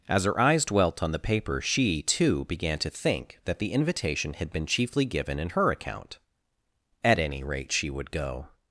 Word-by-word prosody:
As 95 -1 +2
her 100 +2 +1
eyes 150 +4 +6
dwelt 95 -5 +2
on 85 - -1
the 80 - -3
paper 110 0 -2
she, 105 - +2
too, 70 -1 +2
began 75 +2 -3
to - - -1
think - - -3
that - - -3
the 105 +2 -3
invitation 145 - 0
had - - -7
been 80 - -4
chiefly 125 - +1
given 75 - -4
in 85 +3 -5
her - - +3
account. - - -9 0.8
At - - +6
any 70 -4 -2
rate 65 -2 -6
she 75 - +2
would 70 -2 -8
go. 65 -2 -6
85 Hz, 195 wpm, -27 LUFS, 70-120 Hz, 0.8 s, eyes